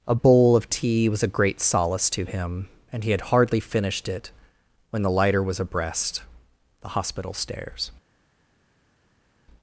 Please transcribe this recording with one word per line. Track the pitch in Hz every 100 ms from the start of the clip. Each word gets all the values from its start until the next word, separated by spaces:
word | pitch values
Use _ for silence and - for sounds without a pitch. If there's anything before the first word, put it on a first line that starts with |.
| -
A |
bowl | 117 131 127 120
of | 117 -
tea | - 120 117 113
was | 104
a | 107
great | - 101 -
solace | - 95 85 92 -
to | -
him, | 92 95 87 90 98 - _
and | 120
he | 107
had | 98
hardly | - 123 120 110
finished | - 113 98 - -
it | 98 - - - _ _ _ _
when | 110
the | 98
lighter | 92 101 98
was | 95 92
abreast | 92 90 82 - - - - - _ _ _ _
the | -
Hospital | 104 95 - 92
stairs. | 95 - - - - - - _ _ _ _ _ _ _ _ _ _ _ _ _ _ _ -